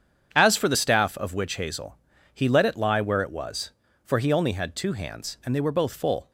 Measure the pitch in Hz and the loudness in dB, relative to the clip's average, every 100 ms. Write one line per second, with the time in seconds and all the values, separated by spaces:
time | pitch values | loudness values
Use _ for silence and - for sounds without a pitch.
0 | _ _ _ 147 208 214 185 135 - 110 | _ _ _ 4 6 4 0 0 4 4
1 | 101 - 98 95 92 - 82 - 50 - | 2 -2 -6 -4 -6 -4 -6 -8 -12 -16
2 | _ _ _ - 131 139 214 - 107 107 | _ _ _ -4 2 4 4 0 0 2
3 | 104 101 95 80 62 - - _ _ _ | 2 0 0 -6 -8 -8 -12 _ _ _
4 | - 123 143 151 156 92 85 - 196 123 | -2 0 2 2 0 -2 -6 -4 -6 -4
5 | 76 57 - - - 139 147 151 151 - | -8 -10 -14 -10 -4 -2 0 -2 -2 -2
6 | 160 87 - | -4 -4 -4